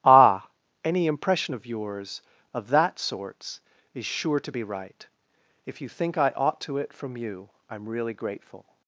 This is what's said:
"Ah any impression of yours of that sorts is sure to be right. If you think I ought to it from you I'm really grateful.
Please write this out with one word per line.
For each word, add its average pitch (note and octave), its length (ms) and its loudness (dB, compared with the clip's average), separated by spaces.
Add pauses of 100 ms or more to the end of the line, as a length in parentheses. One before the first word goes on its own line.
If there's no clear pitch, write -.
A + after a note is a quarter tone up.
"Ah B2+ 440 8 (360)
any F3 220 0
impression D#3 480 -2
of A2+ 140 -8
yours G#2 560 -8 (320)
of A2 160 -6
that D#3 300 2
sorts - 600 -10 (340)
is A#2+ 120 -10
sure D3+ 340 -2
to C#3 120 -8
be A#2+ 120 -6
right. F#2+ 440 -10 (580)
If - 160 -12
you C3 80 -10
think E3+ 280 -4
I C#3+ 180 4
ought C#3+ 260 -2
to C#3 160 -6
it C#3+ 160 -6
from B2+ 240 -12
you G2+ 320 -10 (200)
I'm G#2+ 180 -12
really A2+ 260 -6
grateful. G2+ 600 -10 (140)